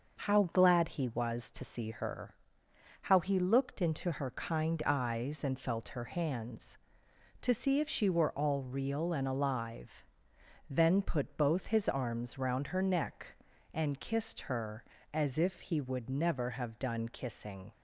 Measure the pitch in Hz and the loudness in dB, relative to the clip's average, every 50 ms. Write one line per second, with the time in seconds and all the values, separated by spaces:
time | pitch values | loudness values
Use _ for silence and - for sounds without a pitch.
0 | _ _ _ - - - 208 208 196 170 - 185 180 180 180 175 165 - - - | _ _ _ -10 -2 4 4 4 4 4 4 6 6 8 6 6 4 0 0 -2
1 | 135 120 113 123 120 117 117 120 - - - - - - - - 110 110 110 - | -2 -2 0 -2 -2 0 -2 -4 -6 -8 -8 -8 -8 -6 -6 -4 -4 -6 -4 -4
2 | 117 107 104 101 95 98 - _ - _ _ _ _ _ _ _ _ - - - | -4 -4 -4 -6 -10 -12 -14 _ -20 _ _ _ _ _ _ _ _ -20 -20 -18
3 | - - 196 180 - 185 196 185 180 185 214 254 262 - - - 185 160 156 - | 2 4 4 4 4 2 2 2 4 4 4 2 2 0 -4 0 0 0 0 0
4 | - 175 151 - 147 127 - - - - 165 156 156 160 165 156 - - 147 139 | -2 -4 -2 -2 -4 -6 -6 -8 -4 -2 0 0 0 0 0 0 0 0 0 2
5 | 127 120 117 117 120 139 151 - - 135 131 - - 135 117 113 - - - 127 | 0 0 -2 -2 -2 -4 -4 -2 -2 -2 -2 -2 -2 -4 -4 -4 -4 -6 -8 -8
6 | 120 - - - 170 156 135 117 110 120 120 - - - - - _ _ - - | -8 -4 -2 -2 -2 0 -2 -4 -4 -8 -10 -12 -14 -18 -18 -20 _ _ -20 -20
7 | _ _ _ - - - _ - - - 240 - - 277 269 285 302 - - - | _ _ _ -20 -20 -20 _ -4 0 0 0 2 2 2 2 2 2 0 0 0
8 | 214 196 170 170 160 - - - 151 147 143 139 131 127 127 139 135 139 139 147 | 2 2 4 4 2 2 2 0 0 2 2 0 -2 -4 -4 -2 -2 -2 0 0
9 | 165 175 175 139 135 135 131 139 143 139 131 120 113 113 117 120 120 - - - | 0 0 0 0 0 0 0 0 0 0 0 -2 -4 -4 -8 -12 -14 -16 -18 -20
10 | - - _ _ _ _ _ _ - - - - - - 135 147 165 165 180 202 | -20 -20 _ _ _ _ _ _ -20 -20 -20 -20 -14 -4 2 4 4 6 6 4
11 | 190 - - 156 - - - - 147 143 165 190 - - 226 220 196 - - 139 | 4 4 2 2 2 -2 0 0 2 4 2 2 0 0 0 2 2 2 0 0
12 | 127 120 233 117 240 - - 139 131 127 123 135 143 - - 185 190 190 185 170 | 0 0 0 -2 -4 -6 -4 -2 -2 0 0 -2 -2 -2 -2 0 0 2 2 0
13 | 127 104 - - - - - _ - - - _ _ _ - 160 156 143 143 - | 0 -2 -6 -14 -18 -18 -18 _ -20 -20 -20 _ _ _ -4 -2 -2 -2 -2 -4
14 | - - 220 226 - - - - - - 127 117 113 107 107 110 - - - - | -4 -2 -2 -2 -2 -4 -10 -10 -6 -4 -4 -2 -2 -4 -8 -10 -14 -18 -20 -20
15 | - _ - 160 151 139 123 151 165 190 - - - - 175 151 135 123 131 127 | -18 _ -2 0 0 0 2 2 0 0 0 -6 -6 -2 -2 -2 0 -2 -4 -4
16 | 117 117 131 139 160 170 151 123 123 120 113 113 127 113 110 _ - 123 117 113 | -2 -4 -2 0 0 0 0 0 -2 -4 -2 -4 -6 -6 -4 _ -4 -2 -2 -2
17 | 113 117 - - - 117 - - - 107 98 98 92 92 - _ | -4 -4 -6 -6 -8 -8 -8 -8 -10 -10 -10 -10 -12 -14 -16 _